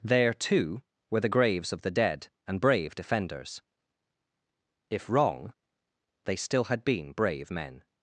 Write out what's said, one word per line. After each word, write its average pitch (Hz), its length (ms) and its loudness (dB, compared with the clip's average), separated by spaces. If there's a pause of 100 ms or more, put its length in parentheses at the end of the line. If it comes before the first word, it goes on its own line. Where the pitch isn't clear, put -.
There, 120 300 4
too, 113 480 0 (300)
were 113 80 2
the 110 100 2
graves 107 460 2
of 90 100 -8
the 95 80 -2
dead 90 380 0 (180)
and 95 140 -2
brave 113 340 2
defenders. 87 640 -4 (1300)
If 107 180 -6
wrong, 104 440 0 (720)
they 98 120 -2
still 127 280 0
had 120 200 -2
been 80 320 -2
brave 78 360 -2
men." 73 340 -8 (180)